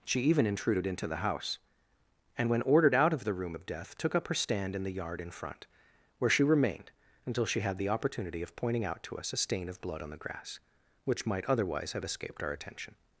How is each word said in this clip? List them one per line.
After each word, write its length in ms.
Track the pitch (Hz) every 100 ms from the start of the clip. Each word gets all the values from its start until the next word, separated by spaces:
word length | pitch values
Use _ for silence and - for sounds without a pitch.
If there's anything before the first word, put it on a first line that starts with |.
She 180 | - 135
even 240 | 135 165
intruded 420 | 110 101 - 95 92
into 200 | 90 85
the 140 | 82
house; 380 | 101 78 - - _ _ _ _ _ _ _
and 140 | - 117
when 140 | 117
ordered 320 | 135 151 156
out 180 | 127 160
of 100 | 151
the 120 | 107
room 180 | 92 90
of 140 | 82 -
death 280 | 82 -
took 200 | - 160
up 140 | 170 -
her 40 |
stand 420 | 165 - 104 95
in 80 | 95
the 100 | 95
yard 280 | 95 82 85
in 80 | 87
front, 380 | - 76 - - _ _ _ _ _
where 120 | 120
she 120 | -
remained 480 | 143 156 120 80 - _ _ _ -
until 180 | 120
she 140 | 110 113
had 180 | 98 95
the 120 | 98
opportunity 520 | 110 - - 92 82
of 140 | 85
pointing 280 | - 120 117
out 200 | 95 -
to 140 | - 85
us 140 | -
a 60 | 117
stain 320 | - 98 87
of 120 | 90
blood 200 | 90 78
on 80 | 76
the 80 | 78
grass, 420 | - - - - _ _ _ _
which 220 | - 120 113
might 180 | 95
otherwise 460 | - 127 92 73 78
have 120 | -
escaped 380 | 85 - - -
our 100 | 76
attention." 440 | 71 - - - - _ _